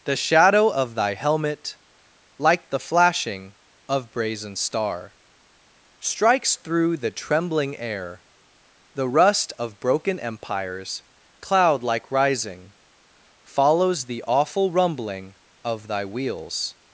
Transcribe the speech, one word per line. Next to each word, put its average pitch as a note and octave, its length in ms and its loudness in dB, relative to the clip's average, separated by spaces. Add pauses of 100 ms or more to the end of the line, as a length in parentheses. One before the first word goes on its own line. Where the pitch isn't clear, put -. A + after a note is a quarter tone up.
The C#3 100 -2
shadow G3 540 4
of C3 260 -2
thy G#2 180 0
helmet, D3 640 -4 (600)
like D#3+ 320 2
the C3 100 -2
flashing A#2 760 0 (320)
Of C3+ 240 -4
brazen A2 440 -4
star, G2+ 600 -4 (840)
strikes - 560 0
through E3 420 0
the A#2 140 -4
trembling D#3 640 -2
air. G2 460 -8 (720)
The C3+ 120 -2
rust E3+ 520 4
of A2+ 220 -6
broken D#3 400 0
empires, G2 840 -6 (380)
cloud E3 420 2
like A#2 260 -2
rising, A2 640 -2 (680)
Follows D#3+ 640 2
the A#2+ 220 -8
awful D3 440 0
rumbling A2+ 640 -2 (280)
of A2 240 -6
thy G2+ 180 -4
wheels. G2 680 -6 (180)